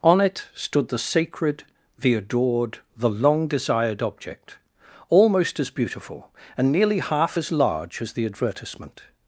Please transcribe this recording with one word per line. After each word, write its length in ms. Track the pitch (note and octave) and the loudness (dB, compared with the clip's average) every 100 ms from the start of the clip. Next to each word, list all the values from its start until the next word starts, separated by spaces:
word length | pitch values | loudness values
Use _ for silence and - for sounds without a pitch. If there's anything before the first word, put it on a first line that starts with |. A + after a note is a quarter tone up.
On 160 | E3 F#3+ | 6 4
it 260 | G3 - - | 2 -2 -16
stood 320 | - - D3 - | -14 -2 -2 0
the 100 | A#2 | -4
sacred, 640 | - E3 E3 - D#3 D3 - _ _ _ | -2 -2 -2 -2 -2 -2 -12 _ _ _
the 180 | C3+ | 0
adored, 640 | A2+ G2+ B2 B2+ A#2+ A#2 - _ A#2 | 0 0 0 0 0 -2 -6 _ -2
the 120 | A#2 | -2
long 380 | G#2 C#3+ D#3 D#3 | 2 2 4 0
desired 540 | C#3+ - A#2 A#2 G#2 | -2 0 0 0 -2
object; 560 | A2+ - - - - - _ _ - - - | -6 -6 -14 -14 -18 -20 _ _ -20 -20 2
almost 500 | F3 A3 F#3+ E3+ - | 6 6 4 0 -2
as 100 | C#3 | -4
beautiful, 640 | - A2+ - - D2 - - - - | -2 -4 -4 -14 -16 -18 -20 -12 -2
and 140 | C3+ | 0
nearly 260 | D#3 G#3 G#3 | 2 2 0
half 400 | - D3+ E3 | 0 0 0
as 160 | E3+ D3+ | -2 -2
large 500 | D3+ A#2+ D#2 E2+ - | 2 2 0 -8 -8
as 120 | A2+ | -8
the 120 | - | -4
advertisement. 760 | A2+ - A#2 - A2+ - D2 - - _ | -4 -2 -4 -4 -14 -14 -18 -18 -20 _